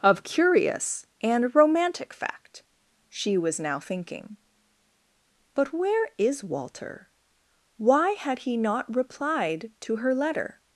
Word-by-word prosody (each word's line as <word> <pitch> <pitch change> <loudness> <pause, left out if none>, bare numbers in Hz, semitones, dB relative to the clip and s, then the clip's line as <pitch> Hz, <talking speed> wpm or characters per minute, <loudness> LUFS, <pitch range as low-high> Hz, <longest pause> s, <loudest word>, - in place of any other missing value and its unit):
Of 195 0 +6
curious 360 +6 +2 0.2
and 240 +2 +1
romantic 330 +4 +4
fact - - -9 0.4
she 200 -2 -1
was 165 -2 0
now 145 -3 -3
thinking. 185 +6 -9 1.2
But 275 +2 0
where 410 +6 +1
is 235 +5 0
Walter? 195 - -9 0.7
Why 275 - +5
had 275 -11 -4
he 245 -3 -3
not 225 +1 -1
replied 255 - -2
to 225 - -3
her 260 +3 +1
letter? 300 +4 -3
255 Hz, 115 wpm, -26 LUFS, 210-320 Hz, 1.2 s, Of